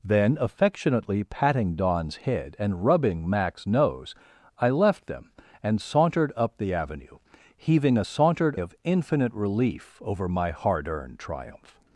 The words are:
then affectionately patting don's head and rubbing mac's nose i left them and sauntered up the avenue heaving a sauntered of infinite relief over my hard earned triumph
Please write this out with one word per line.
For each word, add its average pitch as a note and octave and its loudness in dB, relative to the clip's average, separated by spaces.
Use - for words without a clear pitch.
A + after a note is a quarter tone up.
then G#2 4
affectionately A#2 0
patting A#2+ 0
don's E2+ -2
head D#2+ -6
and G2 -2
rubbing G#2+ 0
mac's F#2+ -2
nose G2 0
i B2 2
left F#3 2
them - -12
and G#2+ 0
sauntered D#3+ 2
up A#2 -2
the G2 -2
avenue D2 -6
heaving C#3+ 2
a A#2 2
sauntered D#3 0
of F2+ -6
infinite D#3 0
relief G#2 -2
over F#2+ -4
my F2+ 0
hard D#2+ -2
earned C2+ -8
triumph - -12